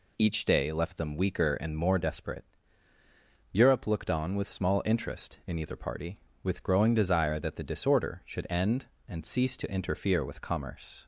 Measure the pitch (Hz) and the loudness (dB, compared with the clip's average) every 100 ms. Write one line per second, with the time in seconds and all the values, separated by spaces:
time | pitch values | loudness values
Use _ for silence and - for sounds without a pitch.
0 | _ - 107 - - 80 71 78 82 - | _ 2 2 2 2 4 2 0 -2 -2
1 | 76 76 98 - 78 71 80 78 87 95 | -4 0 0 2 2 2 -4 0 2 2
2 | 80 - - - _ _ _ _ _ _ | 0 -4 -8 -10 _ _ _ _ _ _
3 | _ _ _ _ _ 98 127 131 - 104 | _ _ _ _ _ 4 4 4 0 -2
4 | - 80 80 101 98 - 92 98 107 113 | 0 -2 0 -2 -4 -2 0 2 2 0
5 | - 64 - - - 82 78 - - - | 0 -6 -10 -12 -6 -6 -4 -6 -6 -6
6 | 82 98 _ _ 95 87 - 92 110 113 | -8 -10 _ _ -4 -4 0 4 4 4
7 | 92 85 78 78 80 - 78 78 139 139 | 4 2 2 0 -4 -6 -6 -4 2 2
8 | - - - - - 87 95 127 - _ | 0 -8 -10 -10 -4 0 0 -2 -6 _
9 | - 85 - - 127 - - 95 90 78 | -8 -4 0 2 0 -2 -4 -2 -2 -2
10 | 101 90 67 - - 82 67 - - - | 2 0 0 -8 -4 -4 -4 -10 -16 -16